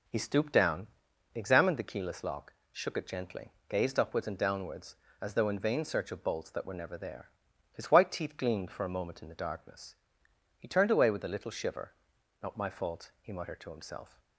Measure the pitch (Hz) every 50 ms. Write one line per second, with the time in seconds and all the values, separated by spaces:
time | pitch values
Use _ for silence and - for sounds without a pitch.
0 | _ _ - 113 - - - 143 156 147 - 117 95 87 78 82 101 - _ _
1 | _ _ _ _ _ _ _ 117 101 - 131 135 175 190 156 120 104 - - 101
2 | 92 87 85 - - 87 73 73 - - _ _ _ _ _ - - - - 107
3 | - - - 92 92 90 - - 107 - _ _ _ _ - 101 117 135 135 -
4 | 113 - - 117 - - 101 90 104 98 98 95 95 82 73 90 - - - _
5 | _ _ _ _ 107 104 101 117 107 104 101 101 - 110 117 147 160 - - 107
6 | 95 - 98 90 - 101 85 80 - - - - - - 92 87 85 82 87 85
7 | 95 87 - 62 - _ _ _ _ _ _ _ _ _ _ - - - 147 170
8 | 190 - - - 165 143 - - 135 120 113 101 92 87 - - 101 90 92 92
9 | 90 87 85 - - 80 80 - 90 82 78 - _ - - - - - - _
10 | _ _ _ _ _ _ _ _ _ _ _ _ - 123 - 185 196 208 226 160
11 | 131 113 104 98 - 87 92 101 - 113 - - - 95 - - 50 - _ _
12 | _ _ _ _ _ _ _ _ - 98 - 107 101 95 - - 98 85 85 82
13 | - - _ _ _ - 101 90 85 - 82 - - 85 82 80 - - - -
14 | - - - _ _ _ _